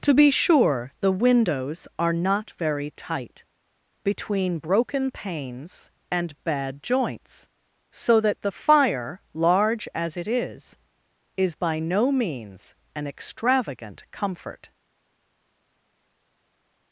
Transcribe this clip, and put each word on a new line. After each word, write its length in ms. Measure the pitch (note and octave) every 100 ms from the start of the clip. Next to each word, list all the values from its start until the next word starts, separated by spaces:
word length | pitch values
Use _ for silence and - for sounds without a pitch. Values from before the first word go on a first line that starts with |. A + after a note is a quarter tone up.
To 140 | -
be 160 | C4 D4
sure, 640 | - - D#4 F#3 C3 B2+ _
the 120 | G3
windows 760 | F#3+ B3 B3 G#3 C3+ C3 E3 - -
are 140 | E3+
not 360 | E3+ F#3 G3+ G#3+ -
very 320 | D#3+ D3 D3
tight, 560 | - - D#3 B2 - _ _ _ _ _ _
between 540 | G3 G#3 - G3+ F#3
broken 560 | E3+ D#3 G3+ B3 C#4 C4
panes 800 | - G#3 E3 C3 B2 D#3+ - - _ _
and 320 | F3 E3+ -
bad 360 | - C#3+ C3+ C#3
joints, 680 | - C4 A3 A#2+ - - - _ _ _ _
so 300 | - - A3+
that 200 | G#3 -
the 100 | G3+
fire, 720 | - - D4+ B3+ C3 A#2+ F3 _
large 560 | D#3+ E3 F#3 G#3+ A3+ -
as 220 | - E3+
it 140 | F3 F3
is, 480 | B3 C#3+ G#2+ - - _ _ _ _ _
is 220 | - F#3 -
by 220 | E3+ D#3
no 340 | D#3+ F#3+ B3+
means 600 | C4+ G#3 C3 G#2+ G2 - _ _
an 120 | D3 D3
extravagant 1000 | - - - A#3 C4 G3 C3 G#2+ F#2+ -
comfort. 600 | - G3 F3+ - - - _ _ _ _ _ _ _ _ _ _ _ _ _ _ _ _ _ _ _ _ _ _